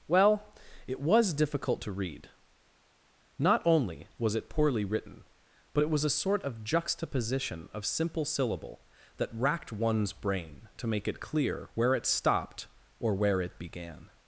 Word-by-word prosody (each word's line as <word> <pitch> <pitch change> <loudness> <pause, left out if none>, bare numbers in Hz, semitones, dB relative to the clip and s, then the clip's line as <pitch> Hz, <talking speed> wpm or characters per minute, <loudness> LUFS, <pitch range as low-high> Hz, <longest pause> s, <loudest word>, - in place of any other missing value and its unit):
Well, 205 +5 +4 0.3
it 130 - -5
was 190 - +4
difficult 150 -1 -1
to 105 - -5
read. 95 -5 -7 1.1
Not 200 - +4
only 145 - +2
was 110 -2 +1
it 110 - -4
poorly 145 -9 +1
written 105 +3 -5 0.5
but 150 - +4
it 150 - +2
was 150 -1 +3
a - - +2
sort 195 +8 +5
of 115 -6 -6
juxtaposition 130 - -1
of 105 0 -7
simple 160 +7 +1
syllable 140 -6 -1 0.3
that - - -3
racked 140 +8 -1
one's 110 -2 0
brain 90 -9 -5
to - - -6
make 105 -2 -2
it - - -3
clear 150 -4 -2
where 125 +3 +3
it - - -4
stopped - - +2 0.3
or 110 -3 0
where 100 -1 +2
it 90 - -7
began. 85 -1 -12
125 Hz, 155 wpm, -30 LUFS, 105-155 Hz, 1.1 s, sort